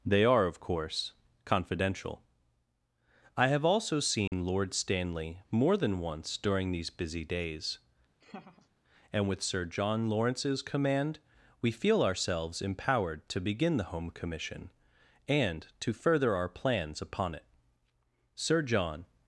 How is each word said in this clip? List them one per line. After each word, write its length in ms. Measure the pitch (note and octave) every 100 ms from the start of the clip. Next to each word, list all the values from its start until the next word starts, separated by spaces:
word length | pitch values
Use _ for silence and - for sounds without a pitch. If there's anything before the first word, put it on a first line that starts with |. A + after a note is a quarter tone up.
They 200 | - G2+
are, 200 | A2+ B2
of 140 | F2+ -
course, 540 | - E2+ D#2 - - _ _ _
confidential. 760 | - G2 F2 F2 F#2+ F#2+ - - _ _ _ _ _ _ _ _ _ _ - -
I 100 | B2+
have 180 | C#3+
also 340 | D#3+ G#3 - D3+
seen 460 | - - G2 F#2
Lord 280 | F2+ F#2+ F#2+
Stanley 640 | - - F#2 F2+ E2 D#2+ F2+ -
more 260 | A2 C#3+ G3+
than 220 | C3+ F#2
once 380 | E2 D#2 - -
during 340 | G#2 G2 F#2
these 180 | F2 E2
busy 340 | - E2+ E2+
days. 560 | D#2 F2 E2+ D#2 - - _ _ _ _ - F#3+ F#3+ _ _ _ _ _ _
And 160 | G#2+ G2
with 140 | F#2+
Sir 220 | - F#2+
John 420 | E2+ F#2 G2+ A2 A2+
Lawrence's 560 | G#2+ A#2 B2+ C#3 C3+
command, 560 | - C#3+ C#3 C#3 D3 D#3 _ _ _ _
we 100 | A#2+
feel 320 | A#2 G3+ A3
ourselves 600 | A2 F#2 - E2+ E2 E2
empowered 680 | G2 G2 - B2+ F2+ D#2+ _
to 100 | G2
begin 360 | F#2 G#2+ E3 D3
the 140 | F#2
Home 200 | E2 E2+
Commission, 600 | - F2 E2 - D#2 - _ _ _ _ _ -
and 400 | D3 G#2+ D#2+ - _
to 120 | -
further 440 | A2 E3 D#3+ B2+ F#2
our 120 | F2+
plans 540 | - C3+ A2 D#2 D2+
upon 320 | F#2+ - F#2
it. 100 | D2+ _ _ _ _ _ _ _ _ _
Sir 280 | - - D#3+
John 460 | C#3 A2 E2+ D#2 F2 _